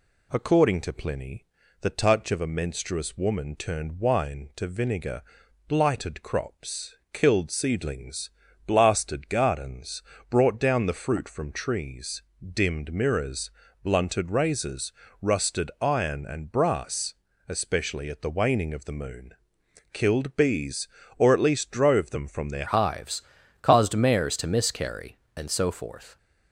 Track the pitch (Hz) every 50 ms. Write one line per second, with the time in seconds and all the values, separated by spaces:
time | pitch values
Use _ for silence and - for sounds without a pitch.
0 | _ _ _ _ _ _ - 120 _ - 170 170 160 120 95 85 - 87 80 -
1 | - 85 71 67 65 65 69 - _ _ _ _ _ _ _ _ - 95 - -
2 | 110 107 110 107 - - 104 82 85 80 80 80 85 85 82 - - - 92 82
3 | 73 - - - 90 104 110 87 71 73 78 _ - - 85 78 78 78 80 90
4 | 104 123 131 101 76 71 69 69 69 67 _ - - 90 90 107 120 123 110 85
5 | 76 69 62 60 - _ - - _ _ _ _ _ - 147 156 151 147 131 -
6 | - - 76 - - - - 95 - - _ _ - - - - - - - _
7 | _ _ - - - 147 117 95 87 76 - - - 135 120 90 80 76 67 65
8 | 64 64 - - - - _ _ _ _ _ _ - - 107 110 113 110 107 -
9 | - - - 71 73 _ 98 113 123 120 90 71 67 67 64 64 - - - -
10 | _ - - - - _ 120 120 131 123 107 117 135 131 131 123 107 90 82 -
11 | - - 123 90 - - - - 76 73 - - - - 123 98 76 67 65 62
12 | 67 - - - _ _ _ _ - 92 90 - 101 90 80 78 73 - 80 92
13 | 120 139 120 85 69 67 65 - - - _ _ _ - _ _ - 95 98 90
14 | 90 90 - 104 87 85 98 127 156 165 151 - - 71 65 - - - _ -
15 | - - - _ - 101 104 98 - - - 95 85 76 - _ 120 139 147 131
16 | 92 78 71 71 71 - 71 80 78 80 - 123 160 175 113 69 60 - - -
17 | - - - _ _ _ _ _ _ - 87 - - _ 92 85 80 - - 71
18 | 71 73 71 _ - 78 76 92 104 131 131 110 85 78 78 69 - - 76 73
19 | 71 65 62 62 64 64 - _ _ _ _ _ _ _ _ - _ _ - -
20 | 117 104 110 127 135 139 _ - 151 139 113 78 71 69 67 - - _ _ -
21 | - - - - - 123 131 87 117 156 147 - - _ - 120 135 147 135 107
22 | 82 - - 76 71 71 - - 76 73 71 69 71 - - 113 107 85 69 -
23 | - - - - _ _ _ _ _ _ _ _ - - 127 117 110 101 - 107
24 | 117 131 123 98 78 71 - - - 85 92 117 - - - - 78 62 58 50
25 | - - - _ _ _ _ - 73 73 - - 95 90 - - - 55 - -
26 | - - - _ _ _ _ _ _ _